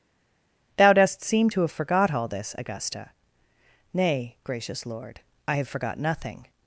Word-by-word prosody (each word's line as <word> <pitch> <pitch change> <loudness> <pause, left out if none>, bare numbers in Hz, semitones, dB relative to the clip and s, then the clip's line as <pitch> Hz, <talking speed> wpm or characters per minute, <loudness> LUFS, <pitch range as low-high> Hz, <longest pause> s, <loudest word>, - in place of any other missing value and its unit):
Thou 200 0 +10
dost 195 -1 +4
seem 225 0 +3
to 190 -3 -1
have 165 - 0
forgot 180 +2 +1
all 115 -2 -2
this, 100 0 -7
Augusta." - - -7 0.8
"Nay, 145 -10 -1
gracious 125 -1 -7
lord, 115 +1 -12 0.3
I 150 - 0
have 140 -3 -2
forgot 135 -2 -6
nothing! 155 +1 -5
150 Hz, 145 wpm, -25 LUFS, 120-185 Hz, 0.8 s, Thou